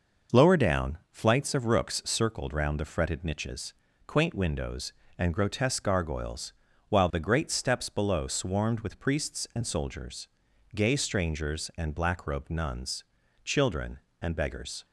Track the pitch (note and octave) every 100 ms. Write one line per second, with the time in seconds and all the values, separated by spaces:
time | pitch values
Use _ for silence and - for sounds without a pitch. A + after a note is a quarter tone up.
0 | _ _ _ A#2 E3 F#3 G#2 C2+ C2+ D2+
1 | _ - A2 B2+ D3 C#3+ A2+ G#2 - -
2 | - - A2+ - C#2 D2+ D2 D2+ D2+ -
3 | D#2+ D2 D#2+ D2 - B1+ - _ _ _
4 | - D3 E3 - F2 C#2 B1 B1+ - _
5 | - - F2+ E2+ G2+ - C3 - - F#2
6 | D#2+ B1+ A#1 A#1 - _ _ _ _ G#2
7 | F2+ - D#2 B2+ - - - B2 - -
8 | G2+ E2+ C2+ - F#2 G2 A2 A#2 F#2+ -
9 | - C#3+ - - - A#2+ A2+ E2 C#2 -
10 | B1 - - _ _ _ _ G#2 G#2+ C#3
11 | - G#2 E2 D2+ D2+ D#2+ - - D#2 D2+
12 | E2+ F2+ - C#2+ - D#2+ D2+ B1 C2 -
13 | _ _ _ _ - D3 C3+ D2+ A#1+ B1+
14 | _ _ E2+ D#2+ C#2+ B1+ - - -